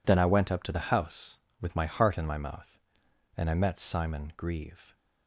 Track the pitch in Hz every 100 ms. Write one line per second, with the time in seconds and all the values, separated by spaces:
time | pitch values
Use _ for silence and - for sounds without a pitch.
0 | - 90 90 101 95 90 - 92 - 113
1 | 71 - - - _ _ 87 85 80 -
2 | 110 90 78 73 73 - - _ _ _
3 | _ _ _ - 82 82 95 85 - 87
4 | 82 76 76 - 85 82 65 - - _
5 | _ _